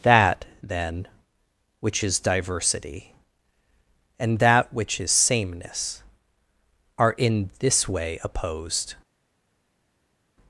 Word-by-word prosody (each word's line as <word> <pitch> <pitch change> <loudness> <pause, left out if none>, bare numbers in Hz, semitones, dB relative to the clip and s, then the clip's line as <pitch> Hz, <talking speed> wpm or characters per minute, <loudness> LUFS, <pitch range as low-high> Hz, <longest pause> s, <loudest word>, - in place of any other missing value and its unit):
That, 120 -3 +6 0.2
then, 85 +1 -6 0.7
which 110 0 -2
is 95 -4 +1
diversity, 90 -2 -2 1.0
and 115 -1 -1
that 120 +2 +5
which 105 -4 -3
is 90 -4 -1
sameness, 95 -8 +2 0.9
are 115 -1 +4
in 110 -6 -1
this 135 -1 +3
way 80 -5 -5
opposed. 80 +1 -5
100 Hz, 85 wpm, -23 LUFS, 85-115 Hz, 1.0 s, That